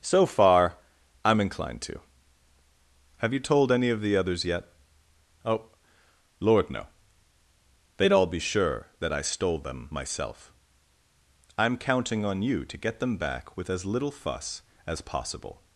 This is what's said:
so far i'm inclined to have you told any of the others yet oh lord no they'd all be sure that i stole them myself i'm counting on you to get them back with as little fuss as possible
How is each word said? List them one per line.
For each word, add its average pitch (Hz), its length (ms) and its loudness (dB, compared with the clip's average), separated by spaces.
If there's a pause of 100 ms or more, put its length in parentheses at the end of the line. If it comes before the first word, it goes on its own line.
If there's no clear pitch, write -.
so 185 240 4
far 90 520 6 (460)
i'm 110 160 4
inclined 82 440 -6
to - 180 -12 (1160)
have 113 160 -2
you 139 60 -4
told 139 320 2
any 123 200 2
of 110 100 -2
the 104 160 2
others 90 260 -2
yet 87 300 -6 (720)
oh 113 240 -2 (680)
lord 104 320 4
no 55 160 -10 (1080)
they'd 98 140 4
all 95 140 6
be 87 140 -6
sure 80 480 -2 (120)
that 82 140 -4
i 73 80 -4
stole 85 380 -2
them 65 320 -12
myself 69 640 -10 (1040)
i'm 117 220 0
counting 120 440 -2
on 98 200 -2
you 110 200 -2
to - 140 -14
get 110 220 -6
them 123 180 -4
back 71 400 -8
with 90 140 -8
as 92 160 -6
little 127 240 -4
fuss - 500 -10 (240)
as 80 160 -6
possible - 640 -10 (120)